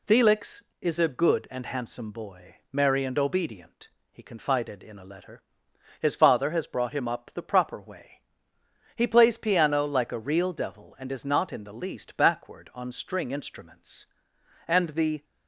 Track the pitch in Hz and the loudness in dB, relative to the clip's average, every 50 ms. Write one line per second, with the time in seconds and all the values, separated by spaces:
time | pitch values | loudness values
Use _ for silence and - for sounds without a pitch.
0 | _ - 214 254 240 214 214 214 - - - - _ _ _ _ - 175 156 175 | _ 4 4 6 6 6 4 4 0 -6 -6 -6 _ _ _ _ -4 -2 2 2
1 | 170 151 127 - 165 165 131 - 147 - 127 127 123 - 127 127 120 - - - | 2 0 2 2 4 4 4 2 -2 -6 -10 -8 -8 -6 -6 -6 -4 -4 -6 -6
2 | 113 107 101 113 110 101 95 90 90 85 - _ _ _ - 139 143 139 135 139 | -6 -8 -8 -10 -10 -10 -12 -18 -20 -20 -20 _ _ _ 0 2 2 2 2 2
3 | 135 131 127 143 139 139 147 190 175 147 113 - - - _ _ - _ _ _ | -2 0 0 0 0 2 0 -2 -2 -2 -6 -12 -16 -20 _ _ -20 _ _ _
4 | _ _ _ - 113 - 120 110 - - 135 127 117 107 104 95 90 104 104 101 | _ _ _ -20 -16 -14 -16 -8 -2 0 0 0 0 -4 -10 -14 -14 -16 -16 -16
5 | 92 95 98 95 - - 113 - _ _ _ _ _ _ _ _ _ - - _ | -14 -14 -16 -16 -16 -18 -20 -20 _ _ _ _ _ _ _ _ _ -20 -10 _
6 | - 151 - - 160 143 127 117 135 151 165 170 139 - - 127 123 117 127 143 | 0 0 4 6 6 6 6 4 2 -2 -2 -2 -4 -2 -4 -4 -4 -4 -4 -6
7 | 123 117 120 - _ - _ 180 165 - - 190 165 - - 104 101 107 98 - | -4 -4 -4 -6 _ -10 _ -10 -6 2 2 2 2 2 -8 -12 -12 -16 -18 -18
8 | - - - _ _ _ _ _ _ _ _ _ _ _ _ _ _ _ _ - | -20 -20 -20 _ _ _ _ _ _ _ _ _ _ _ _ _ _ _ _ -4
9 | 233 233 226 233 233 240 233 - - 220 196 175 156 147 147 147 147 147 143 131 | -2 4 6 6 8 6 4 0 0 0 4 4 4 4 2 0 0 0 0 -2
10 | 120 - 127 113 110 131 156 170 180 185 165 143 123 95 - 107 101 110 - - | -2 -2 -6 -6 -4 -2 0 0 0 -2 -2 -4 -6 -6 -6 -14 -20 -20 -16 -12
11 | 135 127 135 127 - 139 143 151 185 - 139 110 104 104 101 117 165 196 160 - | -8 -8 -6 -6 -2 0 0 0 0 -2 -8 -10 -10 -12 -10 -10 -8 -8 -6 -8
12 | - - - - 143 160 165 - - - 92 85 85 - _ 127 123 127 123 - | -8 -10 0 2 2 2 2 0 -14 -18 -18 -18 -18 -16 _ -10 -8 -6 -6 -6
13 | - - 185 185 156 120 131 147 139 - - - 92 85 - _ - - - - | -6 -4 -4 -4 -4 -4 -6 -6 -6 -8 -10 -12 -18 -18 -20 _ -16 -16 -14 -14
14 | - _ _ _ _ _ _ _ _ _ _ _ _ - 170 185 180 160 143 160 | -16 _ _ _ _ _ _ _ _ _ _ _ _ 0 2 2 2 0 0 0
15 | 160 156 156 147 _ _ _ _ _ | 0 0 -2 -4 _ _ _ _ _